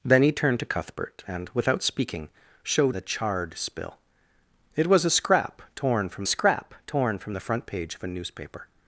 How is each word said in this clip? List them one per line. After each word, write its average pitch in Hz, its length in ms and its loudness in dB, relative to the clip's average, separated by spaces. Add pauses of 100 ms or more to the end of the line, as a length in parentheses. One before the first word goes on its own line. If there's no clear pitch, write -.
Then 131 200 6
he 147 80 6
turned 135 300 0
to 110 40 -4
Cuthbert - 600 -6
and, 90 260 -6
without 123 300 0
speaking, 82 460 -4 (340)
showed 135 320 2
the 117 100 -4
charred 92 560 -4
spill. - 380 -8 (800)
It 160 120 2
was 175 180 6
a 170 60 2
scrap - 520 0 (120)
torn 113 340 0
from 101 180 -8
scrap - 480 0 (120)
torn 120 320 0
from 107 160 -8
the 95 80 -4
front 117 260 -4
page 85 300 -6
of - 80 -12
a 92 40 -6
newspaper. - 600 -10 (200)